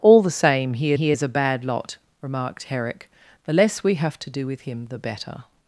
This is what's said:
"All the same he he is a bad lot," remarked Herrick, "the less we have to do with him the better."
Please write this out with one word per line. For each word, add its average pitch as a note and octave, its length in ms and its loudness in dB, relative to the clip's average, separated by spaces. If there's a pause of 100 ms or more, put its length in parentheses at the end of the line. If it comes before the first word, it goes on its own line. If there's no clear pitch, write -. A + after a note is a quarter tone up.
"All A3 200 10
the F#3 80 0
same C3+ 420 2
he C#3+ 200 0
he D3+ 200 2
is D3 120 0
a C#3 60 -2
bad C3 340 -2
lot," B2+ 340 -4 (240)
remarked C3 440 -8
Herrick, B2 440 -6 (380)
"the D#3 60 -4
less G3 320 2
we G3 100 2
have D#3 240 -4
to - 120 -14
do C3+ 160 -6
with C3 160 -8
him A#2+ 260 -10
the B2 100 -12
better." A2+ 460 -10 (220)